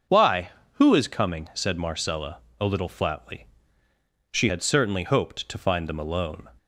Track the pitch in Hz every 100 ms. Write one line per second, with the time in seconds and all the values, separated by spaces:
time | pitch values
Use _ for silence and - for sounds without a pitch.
0 | _ 196 185 92 85 - _ _ 294 185
1 | 113 - 98 82 78 - 101 87 82 80
2 | - 80 73 80 _ _ 104 95 90 -
3 | 90 78 - - - _ _ _ _ _
4 | _ _ _ - 113 87 - 151 110 95
5 | 87 135 82 - - - - 87 80 78
6 | 76 85 82 78 - _